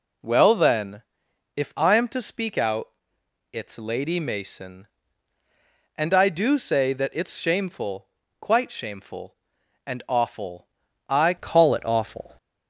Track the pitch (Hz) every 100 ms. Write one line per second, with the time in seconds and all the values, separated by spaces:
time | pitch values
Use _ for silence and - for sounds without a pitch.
0 | _ _ 113 120 180 220 151 113 101 104
1 | _ _ _ _ _ - 143 - 165 220
2 | 240 262 - - 226 - 113 110 - _
3 | _ _ _ _ _ 117 - - 110 120
4 | 143 175 143 104 95 - 92 92 95 _
5 | _ _ _ _ _ _ _ _ _ -
6 | 156 185 196 160 226 285 - 143 131 135
7 | 135 156 175 - 165 185 190 - 107 95
8 | _ _ _ _ - 226 247 - 110 101
9 | - 92 92 _ _ _ _ _ - 127
10 | - 120 120 - 95 87 _ _ _ _
11 | - 139 165 180 - 170 165 113 - 113
12 | 110 - - - _ _